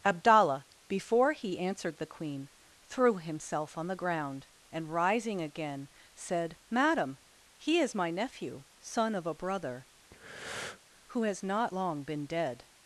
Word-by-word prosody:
Abdallah, 200 -7 +7 0.2
before 230 +8 +4
he 225 - -5
answered 180 -3 -3
the 160 - -6
queen, 140 -4 -8 0.3
threw 245 -6 +4
himself 155 -2 -5
on 160 - -4
the 190 +2 -3
ground, 155 -7 -3 0.2
and 160 -1 -6
rising 195 +4 +2
again, 145 -3 -6 0.3
said, 170 -2 -3
"Madam, 250 - +3 0.4
he 315 +3 +2
is 275 -8 +3
my 180 -5 0
nephew, 205 +10 -5 0.2
son 225 -2 0
of 180 -4 -4
a 160 - -2
brother, 155 -8 -5 1.2
who 240 -2 -1
has 205 -2 -1
not 200 +1 0
long 180 -6 -2
been 150 0 -5
dead. 165 -6 -3
175 Hz, 140 wpm, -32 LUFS, 155-215 Hz, 1.2 s, Abdallah